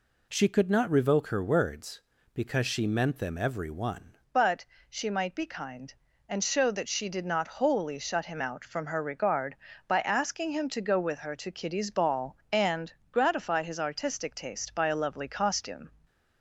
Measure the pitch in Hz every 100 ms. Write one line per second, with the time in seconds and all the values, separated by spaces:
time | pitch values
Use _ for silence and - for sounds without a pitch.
0 | _ _ _ - 202 208 185 208 233 143
1 | 127 147 - 107 92 165 95 73 - -
2 | _ _ _ - 113 131 123 - 107 110
3 | 135 139 90 82 123 117 80 78 117 -
4 | - _ _ 254 214 175 - - _ -
5 | 220 196 185 240 320 - 135 127 131 -
6 | _ _ - 196 - 285 254 202 - -
7 | 208 185 175 165 165 - 277 254 151 143
8 | - 170 165 156 131 127 - 170 156 160
9 | 147 143 208 151 135 - - - _ 185
10 | - 220 294 - 330 302 294 247 196 190
11 | 170 147 151 147 185 - 165 180 208 196
12 | 160 131 131 - _ 214 196 165 165 -
13 | _ 240 285 330 - 160 165 165 151 147
14 | 285 - 160 - 135 101 - - 160 156
15 | 151 135 139 - 202 - - 76 - -
16 | _ _ _ _